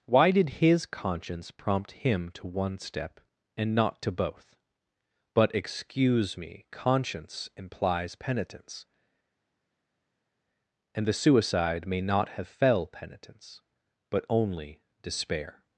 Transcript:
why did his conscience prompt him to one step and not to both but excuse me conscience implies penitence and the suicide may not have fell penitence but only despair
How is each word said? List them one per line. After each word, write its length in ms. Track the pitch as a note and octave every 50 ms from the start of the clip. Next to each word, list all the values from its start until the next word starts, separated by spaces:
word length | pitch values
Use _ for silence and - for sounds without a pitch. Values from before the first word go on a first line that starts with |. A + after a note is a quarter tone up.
| _
why 260 | - A#2 B2+ D#3 F#3
did 180 | F#3+ G3 F3+ C#3
his 360 | - - D#3+ D#3+ E3+ E3+ -
conscience 640 | _ - - - G2 F2+ E2+ - - F2+ E2+ E2+ -
prompt 400 | - - - A2 G2 G2 G2+ -
him 380 | - - - C3+ A2 F2+ F2 F2
to 160 | _ - -
one 300 | F#2 F2 F#2+ F#2+ G2 F#2+
step 420 | F#2+ - - - - D2+ F2+ _ - _ _ _ _ _ _ _
and 180 | - A2 A2 A2
not 280 | A2+ A2 - - _
to 100 | - G#2+
both 440 | F2+ F2+ F#2+ E2 - - - _ _ _ _ _ _ _ _ _ _ _ _ _ _ _ _ _ _
but 200 | A#2 A2 - -
excuse 840 | G#2 - - - - - _ - C3+ C3 B2+ B2 A#2 G#2 F#2 -
me 300 | F#2 E2+ E2 F2+ G2 _ _
conscience 760 | - - - B2+ C3 C3 B2+ - - D#2+ D2+ - - - - - _
implies 600 | - F#2+ F2+ - - G2+ F#2 F2 F2 F2 F2 -
penitence 720 | _ - - C3 A#2 F2+ - - - - - - - - _ _ _ _ _ _ _ _ _ _ _ _ _ _ _ _ _ _ _ _ _ _ _ _ _ _ _ _ _ _ _ _ _ _ _ _ _ _ _ _ _ _
and 140 | A2 G#2+
the 60 | G#2+ G#2
suicide 720 | - - D#3 C#3 A#2 G2+ - - F2+ E2+ E2 E2+ E2+ D#2+
may 160 | F#2 F#2 F#2
not 280 | F#2 G2 G2 G2+ G#2+ -
have 180 | - - F2+
fell 380 | - _ _ C#3 C3 A#2 F#2+ D#2+
penitence 760 | - - - - - - - - - - _ - - - - _ _ _ _ _ _ _ _ _ _
but 160 | - G2 -
only 540 | - A2+ A2+ A2+ G2+ F2+ E2 D2 D2 D2+ _ _ _ _ _
despair 600 | - F2 - - - - E2+ D#2 D2 - - _ _ _ _